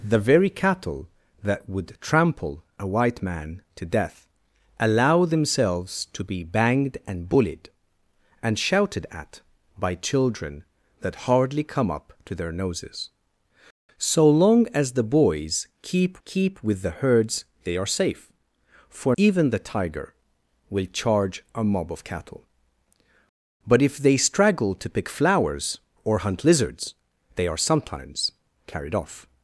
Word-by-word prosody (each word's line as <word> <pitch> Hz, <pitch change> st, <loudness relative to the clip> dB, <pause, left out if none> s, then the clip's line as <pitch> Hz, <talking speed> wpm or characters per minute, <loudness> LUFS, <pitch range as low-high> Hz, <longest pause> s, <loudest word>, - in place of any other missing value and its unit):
The 110 Hz, +1 st, +3 dB
very 160 Hz, -, +6 dB
cattle 185 Hz, -, -2 dB, 0.3 s
that 100 Hz, -1 st, -3 dB
would 95 Hz, -3 st, -7 dB
trample 150 Hz, -, +1 dB, 0.2 s
a 100 Hz, -, -6 dB
white 120 Hz, +5 st, 0 dB
man 85 Hz, -1 st, -8 dB
to 95 Hz, -, -10 dB
death 80 Hz, -, -3 dB, 0.5 s
allow 125 Hz, +11 st, +5 dB
themselves 130 Hz, -, 0 dB
to -, -, -7 dB
be 90 Hz, -3 st, -7 dB
banged 120 Hz, +10 st, +1 dB
and 90 Hz, -3 st, -9 dB
bullied -, -, +1 dB, 0.7 s
and 110 Hz, -2 st, -1 dB
shouted 195 Hz, -, +1 dB
at -, -, -15 dB, 0.4 s
by 90 Hz, -, -2 dB
children 105 Hz, -, -2 dB, 0.4 s
that -, -, -7 dB
hardly 130 Hz, +4 st, +3 dB
come -, -, -2 dB
up -, -, -10 dB
to -, -, -9 dB
their 85 Hz, -, -6 dB
noses. 90 Hz, 0 st, -7 dB, 0.9 s
So 155 Hz, -2 st, +5 dB
long 205 Hz, +10 st, +7 dB
as 140 Hz, -3 st, 0 dB
the 125 Hz, -2 st, +1 dB
boys 90 Hz, -, +2 dB, 0.2 s
keep 180 Hz, 0 st, -1 dB
keep 190 Hz, 0 st, -2 dB
with 105 Hz, -3 st, -1 dB
the 90 Hz, +6 st, -6 dB
herds 115 Hz, -4 st, +2 dB, 0.2 s
they 90 Hz, 0 st, -3 dB
are 95 Hz, -, -3 dB
safe, 95 Hz, -, -1 dB, 0.6 s
for 130 Hz, -2 st, 0 dB
even 190 Hz, -8 st, +4 dB
the 105 Hz, -4 st, -1 dB
tiger 90 Hz, -7 st, -6 dB, 0.6 s
will 100 Hz, -1 st, -3 dB
charge 95 Hz, 0 st, -1 dB
a 115 Hz, -, -3 dB
mob 95 Hz, -6 st, -1 dB
of -, -, -10 dB
cattle. -, -, -12 dB, 1.2 s
But 120 Hz, +2 st, +6 dB
if 140 Hz, 0 st, +2 dB
they 135 Hz, -2 st, +4 dB
straggle 145 Hz, -, +3 dB
to -, -, -9 dB
pick -, -, -4 dB
flowers 70 Hz, -1 st, +1 dB, 0.3 s
or 110 Hz, 0 st, +1 dB
hunt 100 Hz, +5 st, -5 dB
lizards, 170 Hz, +1 st, +3 dB, 0.4 s
they 90 Hz, -, 0 dB
are 80 Hz, -2 st, -4 dB
sometimes 75 Hz, -, -1 dB, 0.3 s
carried -, -, -8 dB
off. -, -, -6 dB
115 Hz, 140 wpm, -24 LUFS, 95-150 Hz, 1.2 s, long